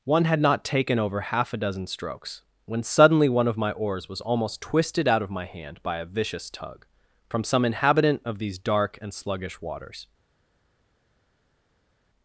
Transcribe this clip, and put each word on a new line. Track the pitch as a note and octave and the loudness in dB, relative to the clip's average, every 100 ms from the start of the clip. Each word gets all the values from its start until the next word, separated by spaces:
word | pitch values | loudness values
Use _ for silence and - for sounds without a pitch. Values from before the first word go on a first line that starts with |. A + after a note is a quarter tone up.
One | - D#3+ | 2 2
had | E3 D#3+ | 4 4
not | D3 C#3 | 4 2
taken | - C3+ C3+ A#2+ | 0 -2 2 0
over | G#2 G2+ | 0 -2
half | G2 A#2+ B2 | -2 -2 -2
a | A2 | -2
dozen | G#2 F#2+ | -4 -4
strokes, | F#2 - E2+ C2 - - _ _ | -8 -8 -10 -10 -12 -16 _ _
when | - A2+ | -6 -6
suddenly | A2+ - D#3 D#3+ D3 | 0 8 8 8 4
one | A#2+ A#2+ | 4 2
of | G#2+ | 0
my | G#2 | -2
oars | G2 G#2+ F#2 - | -2 -4 -4 -8
was | F#2+ | -10
almost | A2+ A#2+ A2 - | -2 0 -2 -6
twisted | - D#3 D#3+ - C#3 | 0 0 2 0 2
out | A2+ | 2
of | F#2+ | 0
my | F#2+ | -6
hand | F2+ F2 D2 - | -8 -12 -14 -8
by | F2+ E2+ | -6 -6
a | E2+ | -4
vicious | G2 G#2+ E2+ - | -4 -4 -6 -12
tug, | - - - _ _ _ _ _ | -12 -14 -14 _ _ _ _ _
from | A#2 | -4
some | G#2+ B2+ | 0 2
inhabitant | A#2+ A2+ C#3 D3+ D3+ C#3+ | 2 2 2 4 4 2
of | A#2 G2+ | -4 -6
these | G#2+ F#2 | -6 -6
dark | - G#2 G2+ - | -2 0 0 -4
and | G#2+ | -12
sluggish | - G2+ F#2+ F#2 - | -10 -6 -6 -6 -10
waters. | E2 C#2+ C2+ - - _ _ _ _ _ _ _ _ _ _ _ _ _ _ _ _ _ _ _ _ _ | -10 -10 -12 -18 -20 _ _ _ _ _ _ _ _ _ _ _ _ _ _ _ _ _ _ _ _ _